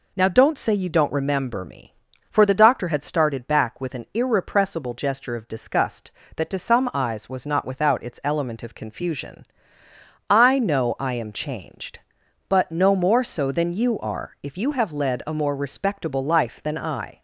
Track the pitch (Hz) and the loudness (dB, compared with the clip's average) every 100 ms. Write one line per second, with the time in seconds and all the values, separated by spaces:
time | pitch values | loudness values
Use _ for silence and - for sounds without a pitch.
0 | _ - 185 185 285 302 - 208 185 160 | _ 0 4 6 4 4 0 0 2 2
1 | 151 143 139 143 131 107 92 - - _ | 2 0 0 -2 -2 -6 -8 -14 -20 _
2 | _ _ _ - 202 196 220 262 175 151 | _ _ _ 4 4 8 6 6 -2 -2
3 | - 170 151 139 120 147 120 _ 131 123 | 0 2 0 0 0 0 0 _ -8 -6
4 | 110 226 254 214 - 208 196 165 131 117 | -6 -4 0 0 2 0 0 -4 -6 -4
5 | 139 131 - 120 113 113 - 175 117 - | -4 -4 -6 -8 -6 -8 -2 0 0 -4
6 | - _ - - 160 185 - 240 262 139 | -10 _ -16 -6 -4 -2 2 2 2 -2
7 | 123 110 - 131 147 147 - 131 151 127 | -2 -4 -8 -8 -2 -2 -4 0 0 0
8 | - - 143 151 131 113 117 - 110 - | -4 -6 -4 -2 -4 -6 -10 -10 -12 -6
9 | 175 143 62 - - _ _ _ _ - | -4 -4 -8 -16 -20 _ _ _ _ -20
10 | - _ _ 208 247 269 220 139 120 - | -20 _ _ 6 6 4 2 2 0 0
11 | 135 123 107 - 143 117 - - - - | -2 -2 -6 -6 -6 -8 -10 -14 -14 -14
12 | _ _ _ _ _ 190 - 165 190 196 | _ _ _ _ _ 0 2 2 2 4
13 | 180 240 254 - 135 135 170 175 247 220 | 4 2 2 -2 0 0 -2 0 0 0
14 | 107 87 - _ 147 175 254 277 202 147 | -4 -4 -8 _ -12 -4 -4 -2 -4 -2
15 | 139 127 - 156 147 139 139 - 196 - | -2 -2 -4 -4 -2 -2 -4 -2 -2 -4
16 | 156 135 135 165 120 - 151 151 160 127 | -4 -4 2 0 0 -4 -6 -4 -4 -6
17 | 98 - | -8 -12